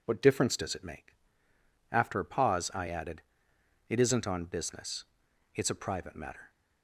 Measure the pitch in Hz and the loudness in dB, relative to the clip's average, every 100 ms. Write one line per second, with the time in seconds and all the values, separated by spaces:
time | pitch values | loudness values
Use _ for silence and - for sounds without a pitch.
0 | - 107 139 - 127 - 80 - 87 73 | -2 6 6 6 0 0 -4 -6 -10 -14
1 | - _ _ _ _ _ _ _ _ 117 | -18 _ _ _ _ _ _ _ _ 0
2 | 120 98 85 - 127 90 87 95 90 85 | 2 -2 -2 2 2 2 -2 -4 -4 -4
3 | 80 78 _ _ _ _ _ _ _ 117 | -6 -10 _ _ _ _ _ _ _ 4
4 | 123 123 104 90 85 87 - - - - | 4 4 0 -4 -4 -6 -6 -10 -10 -10
5 | - _ _ _ _ - - 101 - 92 | -12 _ _ _ _ -4 -4 -4 -4 -4
6 | 80 - 71 - - _ _ _ | -6 -12 -12 -12 -20 _ _ _